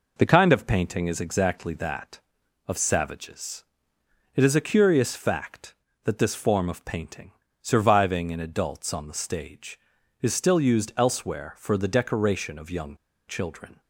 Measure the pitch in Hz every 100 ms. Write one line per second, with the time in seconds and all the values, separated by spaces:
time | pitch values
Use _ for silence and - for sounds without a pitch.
0 | _ - - 165 185 127 - 101 87 92
1 | 87 82 85 - 92 - 85 82 80 71
2 | - - _ _ _ _ - 92 - 85
3 | 73 - - - - - _ _ _ _
4 | _ _ _ - 135 151 - 214 202 151
5 | 117 - - 82 - - - _ _ _
6 | - 107 110 - - 104 90 - - 85
7 | 80 - - _ _ _ - 117 107 104
8 | 98 90 85 82 82 85 82 69 - 82
9 | 73 - - 85 73 - - - _ _
10 | _ _ 120 - 180 175 135 117 110 -
11 | 123 - 92 76 76 - - 101 98 123
12 | 120 117 104 92 - 76 78 87 73 71
13 | _ _ _ - 87 - - -